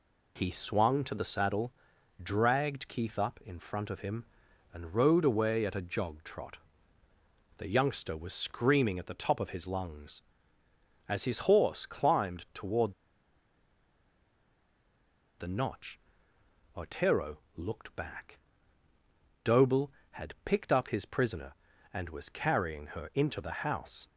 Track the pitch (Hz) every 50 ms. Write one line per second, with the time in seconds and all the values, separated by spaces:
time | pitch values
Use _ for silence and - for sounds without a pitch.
0 | _ _ _ _ _ _ _ - 101 90 - - - - - 101 107 120 135 143
1 | 135 - - 101 - - - 104 101 98 101 101 117 123 _ _ _ _ _ _
2 | _ _ _ - 87 85 98 104 113 120 127 139 147 147 143 135 - - - -
3 | 117 113 - - 101 117 - - - - 90 82 - - - 104 107 - 101 -
4 | - 98 107 117 117 - _ _ _ _ - _ _ _ - 87 85 82 90 113
5 | 131 151 165 175 160 139 110 107 110 110 110 113 110 98 - 101 90 87 - 113
6 | 95 85 78 76 _ - - - 67 - - - _ _ _ _ _ _ _ _
7 | _ _ _ _ _ _ _ _ _ _ - - 87 92 98 123 139 139 - -
8 | - - 82 78 82 90 - - - - - - 117 131 143 143 131 107 92 90
9 | 95 - - - - - 147 - 104 - - 90 85 92 95 95 92 85 76 73
10 | 73 73 - - _ _ _ _ _ _ _ _ _ _ _ _ _ _ _ _
11 | _ - 104 98 - 131 120 - - - 202 214 147 90 80 - - - - -
12 | - 143 165 135 104 92 87 87 - _ _ - - 92 104 117 117 104 95 _
13 | _ _ _ _ _ _ _ _ _ _ _ _ _ _ _ _ _ _ _ _
14 | _ _ _ _ _ _ _ _ _ _ _ _ _ _ _ _ _ _ _ _
15 | _ _ _ _ _ _ _ _ 87 87 92 107 135 101 - - - - - _
16 | _ _ _ _ _ _ _ _ _ _ _ _ _ _ _ 92 82 - - -
17 | 180 196 151 95 73 73 73 - _ _ _ - 85 101 113 _ - - _ -
18 | 85 - - - - - - _ _ _ _ _ _ _ _ _ _ _ _ _
19 | _ _ _ _ _ _ _ _ _ - 117 127 135 127 131 135 143 143 _ _
20 | _ _ - - 80 80 - _ _ - 196 208 - - 151 131 - - - 104
21 | - _ - - 127 110 - 80 67 69 - _ _ _ _ _ _ - - 98
22 | 87 78 73 71 - - _ - - 156 156 120 92 82 76 73 73 76 - 95
23 | 73 76 _ 135 147 147 - - - 85 - - - 151 131 78 - - - -
24 | - _ _